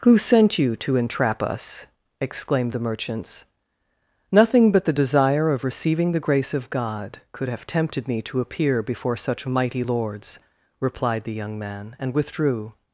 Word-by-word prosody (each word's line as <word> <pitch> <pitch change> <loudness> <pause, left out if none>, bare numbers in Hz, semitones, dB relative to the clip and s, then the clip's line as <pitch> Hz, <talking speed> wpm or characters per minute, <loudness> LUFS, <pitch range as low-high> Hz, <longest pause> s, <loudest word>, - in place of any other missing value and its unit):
"Who 240 -2 +9
sent 220 -1 +5
you 130 -8 +2
to 135 - -1
entrap 120 -2 0
us?" - - -6 0.3
exclaimed 125 -4 -2
the 125 - -4
merchants. 115 0 -6 0.9
"Nothing 225 +2 +7
but 195 -1 +4
the 160 - +2
desire 140 +2 +3
of 135 -2 -2
receiving 160 +6 0
the 165 - +1
grace 140 -3 0
of 130 -3 -4
God 110 -6 -5
could 135 - -5
have 120 - -7
tempted 160 -6 -2
me 120 -3 -2
to 130 -2 -3
appear 135 -1 0
before 120 +1 -4
such 125 +1 -4
mighty 130 -1 -1
lords," 115 -4 -4 0.4
replied 125 -4 -2
the 110 - -7
young 110 0 -7
man, 105 +3 -10
and 130 -2 -5
withdrew. 140 -7 -2
130 Hz, 160 wpm, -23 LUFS, 115-150 Hz, 0.9 s, Who